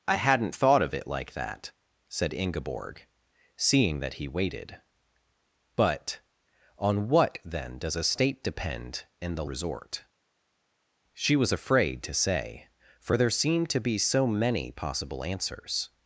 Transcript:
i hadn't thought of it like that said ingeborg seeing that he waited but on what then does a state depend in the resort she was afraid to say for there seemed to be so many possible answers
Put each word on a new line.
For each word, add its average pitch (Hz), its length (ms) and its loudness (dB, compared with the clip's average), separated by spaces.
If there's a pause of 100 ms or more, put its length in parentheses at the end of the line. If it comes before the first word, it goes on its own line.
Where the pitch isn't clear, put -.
i 98 80 4
hadn't 113 400 2
thought 135 260 6
of 73 120 0
it 71 140 -6
like 67 260 -4
that 57 380 -8 (380)
said 80 240 -2
ingeborg 67 720 -4 (500)
seeing 95 440 4
that 67 160 -4
he - 120 -6
waited 78 540 -4 (960)
but 87 440 2 (580)
on 104 300 2
what 147 360 4
then 67 340 -6
does 78 180 -4
a - 80 -2
state - 400 0
depend 62 640 -6 (160)
in 87 140 -4
the 78 120 -2
resort 69 580 -6 (1080)
she - 220 0
was 131 160 4
afraid 85 520 2
to 73 100 -8
say 58 560 -2 (320)
for - 160 0
there 120 140 4
seemed 165 400 0
to 123 100 0
be 113 180 -2
so 135 280 2
many 104 460 0
possible 67 540 -6
answers - 640 -6 (160)